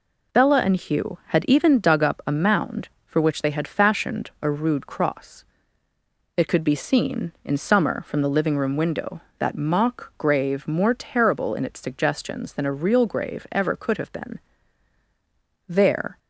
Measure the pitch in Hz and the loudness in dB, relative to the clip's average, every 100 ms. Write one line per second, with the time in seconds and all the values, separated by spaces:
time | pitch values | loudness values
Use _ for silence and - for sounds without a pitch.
0 | _ _ _ 233 277 285 196 185 - 147 | _ _ _ 2 4 4 2 0 0 -2
1 | - 180 - 160 - 277 330 262 175 151 | -2 -10 -2 0 4 4 6 4 4 4
2 | 151 - - 147 190 190 - - - _ | 2 -2 -4 0 2 0 -2 -8 -10 _
3 | _ 165 156 - 151 147 151 - 208 208 | _ 0 0 0 -2 -2 -6 2 2 2
4 | - - - _ 151 147 160 143 - - | -4 -6 -8 _ -4 -2 0 -2 -4 -4
5 | 180 - - - _ _ _ _ _ _ | -4 -4 -18 -20 _ _ _ _ _ _
6 | _ _ _ - 160 170 156 147 - 254 | _ _ _ -2 0 0 0 -2 0 0
7 | 165 - 170 _ - 143 - 208 147 - | 0 -4 -8 _ -4 -4 2 4 4 -2
8 | - 151 143 143 156 143 135 143 165 151 | -4 -2 0 0 0 -2 -2 0 -2 -2
9 | - - _ _ 143 - 147 180 240 - | -6 -12 _ _ -4 -2 -2 0 0 -2
10 | - _ 151 143 135 139 - 160 208 240 | -20 _ 0 0 0 -4 -4 0 0 -2
11 | - 247 226 143 95 - 131 - - 131 | -4 0 2 2 -4 -4 -6 -6 -10 -2
12 | 151 151 - - 120 - 139 139 175 247 | -2 -2 -8 -10 -8 -4 -4 -2 2 2
13 | 226 - - - - 196 185 - - 208 | 2 -2 -6 -8 -6 -2 -2 -4 -4 -4
14 | - - - - _ _ _ _ _ _ | -6 -10 -12 -14 _ _ _ _ _ _
15 | _ _ _ _ _ _ - 175 190 - | _ _ _ _ _ _ -4 2 4 2
16 | - - | -6 -10